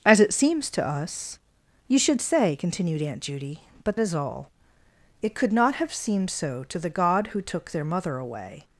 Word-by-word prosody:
"As 215 Hz, 0 st, +10 dB
it 210 Hz, -1 st, +7 dB
seems 285 Hz, +3 st, +3 dB
to -, -, -1 dB
us, 150 Hz, +3 st, -5 dB, 0.5 s
you 270 Hz, +1 st, +5 dB
should 280 Hz, -4 st, +4 dB
say," 270 Hz, -, +3 dB
continued 170 Hz, 0 st, -2 dB
Aunt 145 Hz, -3 st, -5 dB
Judy; 140 Hz, +2 st, -7 dB, 0.2 s
"but 210 Hz, 0 st, -1 dB
is 210 Hz, -6 st, +1 dB
all. 140 Hz, -4 st, -5 dB, 0.7 s
It 220 Hz, 0 st, -2 dB
could 250 Hz, -4 st, +1 dB
not 240 Hz, +4 st, +5 dB
have 330 Hz, -1 st, -3 dB
seemed 195 Hz, -4 st, -1 dB
so 130 Hz, -7 st, -4 dB
to 145 Hz, -, -7 dB
the 175 Hz, 0 st, -4 dB
God 185 Hz, +5 st, +2 dB
who 200 Hz, -2 st, -4 dB
took 175 Hz, -2 st, -7 dB
their 165 Hz, -3 st, -4 dB
mother 165 Hz, -3 st, -3 dB
away." 120 Hz, -2 st, -11 dB
185 Hz, 190 wpm, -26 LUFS, 150-220 Hz, 0.7 s, As